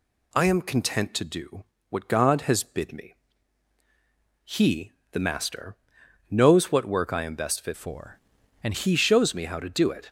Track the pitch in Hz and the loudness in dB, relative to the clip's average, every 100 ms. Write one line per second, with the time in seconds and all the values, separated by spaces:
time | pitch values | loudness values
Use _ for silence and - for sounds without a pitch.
0 | _ _ _ 127 180 185 - 131 - - | _ _ _ 0 2 2 0 -2 0 -2
1 | 104 - 80 85 - 92 - _ _ 98 | -2 -6 -8 -10 -12 -18 -20 _ _ -10
2 | - 110 127 143 - 113 - - 80 - | -2 2 4 2 0 -2 -2 -8 -8 -12
3 | - _ _ _ _ _ _ _ _ _ | -18 _ _ _ _ _ _ _ _ _
4 | _ _ _ _ - - 196 80 90 _ | _ _ _ _ -14 2 2 2 -8 _
5 | _ 87 92 73 - - 92 - _ _ | _ -4 -4 -4 -8 -10 -16 -18 _ _
6 | _ _ _ 104 131 175 - 139 104 98 | _ _ _ 6 8 8 4 -2 0 -2
7 | 87 90 80 78 76 - - 82 - 65 | -2 -4 -4 -6 -6 -6 -8 -10 -10 -12
8 | - - _ _ _ _ 113 101 190 165 | -16 -20 _ _ _ _ -8 -4 0 0
9 | - 220 240 90 82 85 90 - 160 - | 4 4 2 -2 -8 -8 -8 0 0 -2
10 | - | -14